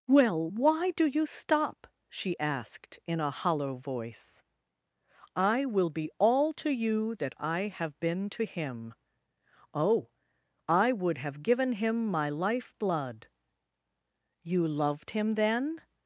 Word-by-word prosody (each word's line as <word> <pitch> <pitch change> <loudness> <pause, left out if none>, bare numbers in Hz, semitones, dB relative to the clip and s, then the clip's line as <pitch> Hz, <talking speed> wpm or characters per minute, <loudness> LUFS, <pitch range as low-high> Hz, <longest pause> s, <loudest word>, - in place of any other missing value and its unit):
"Well, 230 - +6
why 310 - +3
do 325 -2 +3
you 310 +2 +1
stop?" 305 0 -1 0.2
she 180 -3 -4
asked 140 -7 -5
in 165 -1 -2
a 145 -1 0
hollow 145 -2 -1
voice. 125 -4 -8 0.9
"I 220 +9 +3
will 190 -8 +2
be 155 0 -5
all 270 +9 +5
to 305 - -3
you 225 -3 0
that 135 -9 -4
I 165 +7 -1
have 165 -7 -6
been 175 +5 -1
to 225 +2 -2
him. 125 - -7 0.8
Oh, - - +2 0.6
I 200 +10 +5
would 180 -7 -1
have 145 0 -7
given 250 - +3
him 225 +1 0
my 155 -6 0
life 200 +11 -2
blood!" 145 - -2 1.2
"You 170 -1 +1
loved 145 0 -1
him 215 0 0
then?" 235 +9 +1
185 Hz, 135 wpm, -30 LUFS, 150-235 Hz, 1.2 s, Well